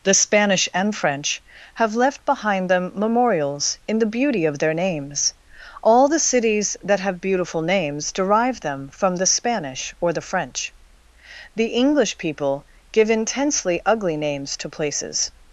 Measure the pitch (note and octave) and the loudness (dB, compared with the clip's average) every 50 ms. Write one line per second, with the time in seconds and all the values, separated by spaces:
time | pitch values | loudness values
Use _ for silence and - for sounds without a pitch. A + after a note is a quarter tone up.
0 | _ G3 G3 - - - A3 G#3 G#3 G3+ F#3+ F3 - - - F3+ G3 G#3+ G#3 - | _ 4 4 4 4 4 4 4 4 4 2 0 0 -2 -2 0 0 0 -2 0
1 | - D3+ C#3 C#3+ D3 - - - _ - - - - - _ - A3+ A3+ G#3 A#3 | 0 0 0 0 -4 -6 -6 -6 _ -20 -20 -20 -20 -20 _ 0 0 0 2 2
2 | B3 C#4 C#4 - _ - C#4 - G#3 G#3+ G3+ F#3+ F#3 F3+ F#3 F3+ F3+ F3+ - G3 | 2 2 0 -2 _ -2 -2 0 0 0 0 0 2 2 2 2 2 -2 -4 -2
3 | G#3 A3+ A#3 A#3+ B3 A#3+ G3+ D#3+ D3 C#3 C#3+ D3 - - - - - - G#3+ A3 | -2 0 2 2 2 2 2 2 0 -2 -2 -4 -4 -6 -6 -6 -6 -2 0 0
4 | A3+ G#3+ G#3+ A#3 C4+ D4 B3 F#3+ D#3+ D#3 C#3+ D3 D#3+ D#3 D#3+ D#3+ F3+ G3 E3+ D3+ | 0 0 0 0 0 0 2 2 0 0 0 0 0 0 0 0 -2 -2 -2 -4
5 | C#3 C#3+ C#3+ C#3 - - - _ _ - - - - - - - - A3 A3+ B3 | -8 -8 -6 -4 -4 -4 -4 _ _ -20 -20 -20 -20 -20 -18 0 4 6 6 6
6 | C#4 C#4+ D#4+ D#4 - - - B3 A3+ A3+ G#3+ G#3 G3+ - - - - F#3+ G3+ G3 | 6 6 4 0 0 2 2 2 2 2 0 0 -2 -4 -6 -8 0 0 0 0
7 | F#3 G3+ F#3 E3+ - F#3+ F#3+ F3+ F3 - - E3+ D#3+ E3 F#3+ G3+ E3 C#3+ C#3+ D3 | 0 -4 -4 -2 -2 -2 0 0 -2 -2 -2 -2 0 2 0 0 0 -2 -6 -6
8 | D3 - - - F#3 F#3+ G#3 A3 A#3+ B3+ B3 - - D3+ C#3 C#3 C3+ C#3 - - | -8 -6 -4 -2 2 2 4 4 2 0 -2 -4 -6 -6 -6 -6 -10 -14 -4 0
9 | G#3 F#3+ F3+ F3 F#3 F3 - - - A#3+ A#3 G#3 D3+ C3+ C3 - - - - - | 0 0 2 2 0 0 0 0 0 -2 -2 -2 -4 -6 -8 -8 -10 -10 -6 -2
10 | F3 E3+ D#3+ C3+ - - - F#3 D#3 B2+ - - - - - - - _ - _ | -2 0 0 -2 -4 -4 -4 -4 -4 -4 -6 -8 -8 -8 -12 -18 -20 _ -20 _
11 | _ - _ - - - - - - - _ G#3+ A3+ A#3 - A#3+ B3+ C#4+ D4+ D4 | _ -20 _ -20 -20 -20 -20 -20 -20 -10 _ -2 -2 0 2 2 2 4 4 4
12 | A3 G3 - - - D#3+ C#3+ - D3 C#3 C#3 C#3 - _ - - _ _ - A3 | 2 0 -2 -4 -6 -6 -4 -2 -2 -2 -2 -4 -8 _ -20 -20 _ _ 2 2
13 | A3 G#3+ A3+ A3 A3 - - B3 C#4 D4+ C#4+ - - F#3 E3+ E3 - F#3 A3+ A#3 | 4 4 2 0 0 -2 -2 -2 0 0 0 0 0 -2 -2 0 2 2 2 2
14 | G3+ F3 D#3 D3+ D3+ D3 C#3+ C#3 C#3 C#3 - - - D#3 - - D#3 D3 C#3 - | 0 -2 -2 -2 -2 -4 -4 -4 -6 -8 -8 -8 -10 -12 -6 -4 -4 -4 -4 -6
15 | - - - - - - - - - - | -8 -6 -4 -4 -6 -6 -8 -18 -20 -20